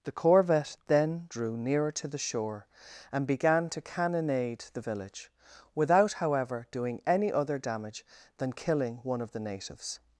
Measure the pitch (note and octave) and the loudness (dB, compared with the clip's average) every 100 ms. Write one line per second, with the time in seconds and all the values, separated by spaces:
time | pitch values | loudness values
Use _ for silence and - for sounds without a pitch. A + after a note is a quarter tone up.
0 | - - E3 F#3+ F3+ D#3 C#3+ - - D3 | -10 0 6 6 6 2 2 -14 2 4
1 | D#3 E3 E3+ A#2 A2+ A2+ A#2+ D3 D3+ D3+ | 4 -2 -8 -6 -4 -4 0 0 0 -4
2 | C#3+ C#3+ - A#2+ A2 G#2 - _ - - | -8 -8 -6 -4 -4 -6 -14 _ -20 -20
3 | - C#3 C3+ C3+ D#3+ D#3+ E3 D#3+ - - | -8 -4 -2 2 4 4 0 -8 -8 -2
4 | F3 E3+ D#3 C3 B2 A#2 - B2+ A2+ G#2 | 0 0 0 0 -2 -6 -10 -8 -6 -6
5 | F#2+ - - _ - - _ - D3+ F3 | -8 -14 -20 _ -20 -20 _ -4 4 6
6 | G#3 - E3 C#3 B2+ B2 B2 B2 B2 A#2+ | 6 2 0 0 0 -6 -6 -4 -4 -2
7 | - F#3 G#3 - C#3+ C#3+ B2+ A2 G#2+ - | 0 2 2 0 0 -2 -4 -4 -6 -12
8 | _ - - _ C3 - - D3+ B2 A#2+ | _ -20 -20 _ -4 -2 -2 0 0 -4
9 | B2+ B2 A2+ A2+ G#2+ G2 - - - - | -4 -4 -4 -6 -6 -6 -10 -12 -12 -14
10 | _ | _